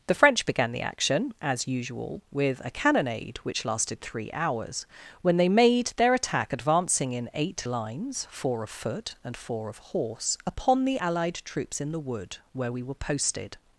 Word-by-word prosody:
The 185 Hz, -, +4 dB
French 285 Hz, -1 st, +8 dB
began -, -, +1 dB
the -, -, -5 dB
action, 275 Hz, -, +1 dB
as 130 Hz, -4 st, -1 dB
usual, 125 Hz, +8 st, -5 dB
with 140 Hz, -2 st, 0 dB
a 125 Hz, -, -6 dB
cannonade 295 Hz, -, +1 dB
which -, -, -3 dB
lasted -, -, -1 dB
three -, -, -8 dB
hours, -, -, -2 dB, 0.4 s
when 175 Hz, -1 st, +4 dB
they 180 Hz, 0 st, +6 dB
made 235 Hz, +4 st, +6 dB
their 240 Hz, +2 st, +6 dB
attack, 255 Hz, -, +1 dB
advancing 150 Hz, 0 st, +3 dB
in 120 Hz, -1 st, -5 dB
eight 150 Hz, -2 st, -3 dB
lines, 125 Hz, -, -4 dB
four 120 Hz, -5 st, -3 dB
of 105 Hz, -, -9 dB
foot -, -, -6 dB
and 125 Hz, -1 st, -8 dB
four 110 Hz, -3 st, -7 dB
of 105 Hz, -, -12 dB
horse, -, -, -2 dB
upon 260 Hz, 0 st, +2 dB
the 265 Hz, 0 st, +1 dB
allied 170 Hz, -3 st, -1 dB
troops 145 Hz, 0 st, -5 dB
in 145 Hz, +2 st, -4 dB
the 165 Hz, -, -4 dB
wood 120 Hz, -, -7 dB
where 125 Hz, -2 st, -4 dB
we 125 Hz, 0 st, -6 dB
were 135 Hz, +2 st, -8 dB
posted. 145 Hz, 0 st, -1 dB
145 Hz, 180 wpm, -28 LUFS, 125-195 Hz, 0.4 s, French